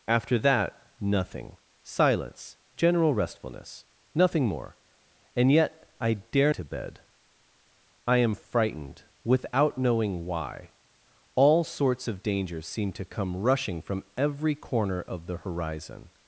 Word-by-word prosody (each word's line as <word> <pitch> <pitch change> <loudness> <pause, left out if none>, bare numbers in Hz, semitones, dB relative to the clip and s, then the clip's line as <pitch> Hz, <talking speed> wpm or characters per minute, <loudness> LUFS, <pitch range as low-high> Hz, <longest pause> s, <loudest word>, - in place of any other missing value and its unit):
"After 115 +1 +2
that, 135 +1 +1
nothing. 100 -2 -3 0.3
Silence, - - 0 0.2
general 170 -3 +4
restfulness. 105 -7 -6 0.3
Nothing 165 -4 +4
more. 80 - -5 0.6
And 125 +2 +5
yet 160 +1 +2
I 115 -2 +1
dare 140 +8 +2
to 90 - -6
bed. 70 - -9 1.1
I 125 0 +5
am 115 -3 +3
frightened, 100 - -3 0.2
without 130 +3 +2
knowing 110 -9 +1
why. 80 -6 -6 0.7
All 150 +5 +7
sorts 130 -5 -1
of 105 -5 -5
dangers 95 -6 -3
seem 100 +1 -3
to 95 - -8
come 95 -1 -5
rushing 110 - +1
from 95 -1 -5
every 145 +3 0
corner 105 -10 -2
of 85 -2 -9
the 90 -1 -5
horizon. 80 -3 -7
115 Hz, 125 wpm, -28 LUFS, 90-135 Hz, 1.1 s, All